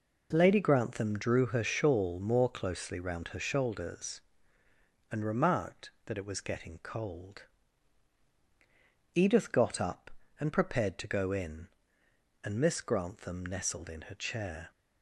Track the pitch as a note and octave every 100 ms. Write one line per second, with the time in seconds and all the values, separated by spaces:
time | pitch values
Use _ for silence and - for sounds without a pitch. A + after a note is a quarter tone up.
0 | _ _ _ D#3+ F#3 G#3 E3+ C3+ A2+ -
1 | A2 G#2 - B2 A#2+ A#2+ G#2+ - D#3 A#2+
2 | F#2 F2 G2+ B2 B2 - F#2+ E2+ - F2+
3 | F2+ E2+ E2+ - - C#3 B2+ G2 F2 F#2
4 | - - _ _ _ _ _ _ _ _
5 | _ A2 G#2+ A2+ E3 C#3+ E2+ - - _
6 | - G2+ G2+ F#2+ - F2 F2 E2 - A2+
7 | G#2+ E2+ F#2 G#2 - _ _ _ _ _
8 | _ _ _ _ _ _ _ _ _ _
9 | _ E3+ G3 G#3+ - C3 G#2+ - F2+ -
10 | - - - - D3+ - - - G2+ -
11 | G#2 G2+ F#2 G2 E2+ D#2 E2+ _ _ _
12 | _ _ _ _ A2 G#2 E3 - - A2
13 | F2+ G#2 - F2+ F2+ F#2 - E2+ E2+ D#2+
14 | - F#2+ - A2+ G2 D#2+ E2+ _ _ _